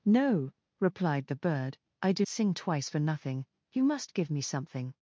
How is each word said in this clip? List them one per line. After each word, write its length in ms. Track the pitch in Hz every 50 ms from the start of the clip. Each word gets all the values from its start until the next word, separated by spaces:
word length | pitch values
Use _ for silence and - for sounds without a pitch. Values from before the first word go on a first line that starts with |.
| _
"No," 460 | 202 214 247 277 277 226 160 131 135 _ _ _ _ _ _
replied 480 | 196 180 180 - 185 165 143 139 135
the 80 | - 143
bird, 420 | 135 - 180 156 135 131 135 - _ _ _ _ _
"I 100 | - 185
do 140 | 190 - 202
sing 260 | - - - 220 202
twice 380 | 170 - - 190 165 143 131 -
for 100 | - 151
nothing; 460 | 151 160 156 147 - 139 131 135 135 _ _ _ _ _
you 100 | _ 262
must 320 | 262 277 302 269 - - _
give 160 | 202 170 143
me 120 | 151 143
something." 520 | 135 - - 139 131 - - 131 127 127 131 _ _ _ _